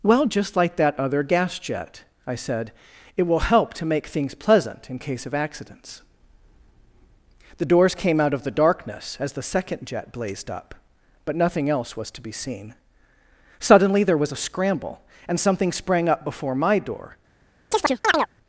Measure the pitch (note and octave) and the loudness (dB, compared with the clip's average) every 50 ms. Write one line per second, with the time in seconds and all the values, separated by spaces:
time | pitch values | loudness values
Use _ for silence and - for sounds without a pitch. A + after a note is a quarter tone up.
0 | - G3+ A3+ B3+ D4+ A3+ - G3+ G3 - - F#3 F3 E3+ - - D#3 D3 C#3+ - | 6 4 4 4 4 2 0 -2 -2 0 0 0 0 2 2 2 0 2 2 0
1 | C3+ C3+ C3+ C#3+ C#3+ C#3 F3 F3 F3+ F3 - - - - A#2 F#2+ E2+ - - - | -2 0 0 -2 0 2 0 0 0 -2 -6 -10 -8 -8 -6 -6 -8 -12 -16 -20
2 | - _ _ _ _ B2+ B2+ A#2 - - B2+ A2+ A#2 G#2+ - _ - - - - | -20 _ _ _ _ -10 -8 -8 -6 -6 -4 -4 -6 -8 -12 _ -20 -20 -20 -20
3 | - - _ - F3+ E3+ E3+ D#3+ - - A#3 A3+ E3+ - - - E3+ D#3+ D#3 D3+ | -20 -8 _ -2 0 2 2 0 2 4 4 4 4 2 -6 -8 -4 -2 -2 -2
4 | - - - D#3 C#3 C3 - - - - A3 G3 C3 A2 - - - - B2+ B2+ | -4 -4 -4 -4 -4 -4 -6 -6 4 6 6 6 4 0 -12 -14 -14 -12 -12 -10
5 | - D3+ C3 A#2 - C3 C3 C#3+ D3+ D3+ - - C#3+ - - - - - - - | -8 -8 -8 -8 -6 -6 -4 -4 -4 -4 -6 -14 -16 -18 -20 -20 -20 -20 -20 -20
6 | _ _ _ _ _ _ _ _ _ _ _ _ - - _ - - _ _ _ | _ _ _ _ _ _ _ _ _ _ _ _ -20 -20 _ -20 -20 _ _ _
7 | - _ _ _ _ _ _ _ - - - - E3+ C#3 F3 F3 F#3 F#3 - - | -20 _ _ _ _ _ _ _ -20 -20 -8 -6 2 4 6 6 6 4 2 0
8 | - F#3 D#3+ D#3 D3+ D3 C3+ B2+ - C#3 G#2 D3+ D3+ E3 F3+ - - A2+ G#2 - | 0 2 2 4 2 2 0 -2 -4 -4 2 4 4 4 4 2 -6 -12 -12 -12
9 | - - - - C#3 C#3 - C#3 C3 - - F#3 F#3 - E3+ - C3 - B2+ G#2+ | -12 -14 -8 -8 -8 -6 -6 -10 -10 -2 -2 -4 -2 -2 -8 -10 -8 -8 -8 -8
10 | F2+ - - A#2+ A2+ G2+ G2 - - - F#2+ - - _ - - _ _ _ _ | -8 -8 -10 -8 -8 -6 -8 -10 -10 -10 -10 -10 -10 _ -20 -20 _ _ _ _
11 | _ _ _ _ _ - D3 E3 F3 F3 - E3+ C#3 C#3+ D3+ C3 A#2+ - - A2+ | _ _ _ _ _ -6 0 2 0 2 2 -2 0 0 0 -2 -2 -6 -10 -10
12 | A2 - - - - A2+ - - - C3+ A#2+ G2+ G2+ G#2+ B2 _ _ _ _ _ | -12 -10 -12 -14 -14 -12 -12 -10 -10 -10 -10 -10 -12 -18 -20 _ _ _ _ _
13 | _ _ _ _ _ _ _ _ _ _ - _ - - A3 G3 F#3+ G3 G3 G3+ | _ _ _ _ _ _ _ _ _ _ -18 _ 6 8 8 8 8 6 4 4
14 | G#3 F#3 E3+ D3 D3 C#3+ C3+ - - - - F#3 F#3 G3 F#3+ C#3 - - - - | 4 4 4 2 2 -2 -2 -8 -8 -8 -4 -2 0 0 0 -2 -4 -10 -12 -14
15 | _ _ - - - - F3 F3 - G#3 F#3 F3+ G3 F3+ - - - - F#3 E3+ | _ _ -20 -18 -6 -6 -4 0 2 0 2 2 0 -2 -2 -4 -2 0 0 2
16 | E3+ E3+ D3 - - D3 B2 - D#3 C3+ B2+ C3 D#3 F#3 G#3+ F#3+ - C3+ A2 - | 2 2 0 0 -2 -8 -8 -4 -4 -4 -2 0 2 2 2 0 0 -4 -8 -10
17 | - - - _ _ _ _ _ _ _ _ _ _ _ - A4 - - C4 - | -10 -18 -20 _ _ _ _ _ _ _ _ _ _ _ -2 -2 0 -2 -4 -2
18 | - A4 - G#3 G#3 - _ _ _ | 0 0 2 2 0 -2 _ _ _